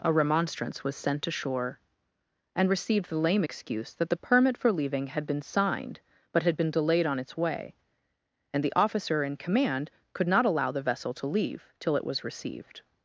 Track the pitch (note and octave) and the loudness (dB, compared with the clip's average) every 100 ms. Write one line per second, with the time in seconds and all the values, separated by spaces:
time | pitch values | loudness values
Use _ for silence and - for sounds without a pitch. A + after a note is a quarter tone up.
0 | D#3+ D#3 D3 D#3 E3 - - - C#3 - | 2 2 4 2 0 -4 -6 -4 -6 -2
1 | - D3 E3+ - C#3 C3 B2 C3+ _ _ | -2 -2 -4 -4 -4 -2 -4 -6 _ _
2 | _ _ _ _ _ - F#3 F#3+ - G#3+ | _ _ _ _ _ 0 0 0 0 -2
3 | F3+ D#3 D#3+ G3+ E3 - - A2 - - | 0 0 2 2 0 -6 -6 -6 -6 -6
4 | E3 E3 - B3 C4 B3 A#3+ F3+ C#3 C3+ | -2 -2 2 4 4 4 0 2 0 -2
5 | C3+ D#3 D3 D3 - G3 G3 A2 - - | -2 -4 -2 -4 0 0 0 -2 -6 -12
6 | _ _ _ D#3+ D#3+ D#3+ D#3+ D#3+ D3+ E3+ | _ _ _ 2 2 2 0 2 2 2
7 | D#3+ C3+ B2+ - E3 D#3 - _ _ _ | 2 -2 -4 -4 -2 -2 -8 _ _ _
8 | _ _ _ _ _ C#3+ C#3+ - G#3+ G#3+ | _ _ _ _ _ -2 0 2 2 0
9 | - D#3 C#3 C#3+ - G#3+ B3+ C3+ D3+ _ | -2 -2 -2 -4 0 2 2 0 -4 _
10 | _ - E3+ F#3+ B3 D#3 C3 C#3 C3 A#2+ | _ -2 2 4 4 2 0 0 0 -2
11 | B2+ B2+ C#3 G3 D3+ - - _ - D3 | -4 -4 -2 0 -2 -6 -14 _ 0 0
12 | - C3+ - - - B1 - - _ _ | 0 -6 -6 -8 -8 -10 -14 -20 _ _